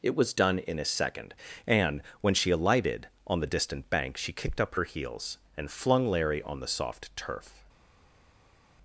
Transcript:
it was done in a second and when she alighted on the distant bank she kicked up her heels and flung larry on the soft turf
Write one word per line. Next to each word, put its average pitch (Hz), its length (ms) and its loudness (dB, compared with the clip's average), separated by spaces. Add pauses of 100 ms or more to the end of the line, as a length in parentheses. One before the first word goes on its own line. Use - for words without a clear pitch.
it - 140 0
was 131 180 2
done 95 280 4
in 80 200 -4
a 73 60 -4
second - 480 -4 (320)
and 82 360 2 (200)
when 98 120 4
she - 160 2
alighted 87 580 2 (200)
on 90 120 2
the 76 60 0
distant 71 440 -2
bank 69 260 -2
she - 160 -6
kicked - 280 -4
up - 160 0
her 90 120 0
heels 62 540 -8 (180)
and 76 140 -6
flung 127 360 4
larry 78 360 2
on 69 180 -8
the 64 60 -8
soft - 500 -6
turf - 460 -10 (1200)